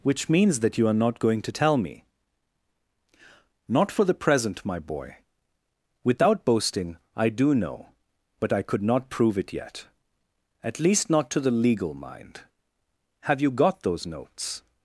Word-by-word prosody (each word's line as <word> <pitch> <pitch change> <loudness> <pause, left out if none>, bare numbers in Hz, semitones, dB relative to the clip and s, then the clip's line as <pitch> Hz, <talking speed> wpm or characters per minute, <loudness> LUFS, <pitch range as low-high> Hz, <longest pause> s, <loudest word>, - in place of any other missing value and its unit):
"Which 140 +2 -1
means 175 - +4
that 110 - 0
you 115 -1 +4
are 110 - +2
not 115 +2 +1
going 110 -2 +1
to - - -6
tell 150 -1 +2
me?" - - -5 1.6
"Not 200 +1 +2
for 215 - +2
the 185 -2 +2
present, 120 - 0
my 90 -4 -5
boy. 75 -2 -10 0.9
Without 125 - +3
boasting, 100 -8 0 0.2
I 110 +1 +2
do 135 +7 +2
know, - - -3 0.5
but - - -2
I - - +1
could - - -4
not 125 +5 0
prove 110 -4 +1
it 95 - -4
yet; - - -11 0.8
at - - -7
least, 185 +2 +3
not 155 -1 +2
to 155 - +1
the 135 -2 +1
legal 115 -8 +1
mind. 70 0 -16 0.8
Have 145 -3 0
you 145 -1 +3
got 185 +9 +2
those 85 -1 -3
notes?" 80 -2 -8
120 Hz, 160 wpm, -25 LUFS, 105-150 Hz, 1.6 s, means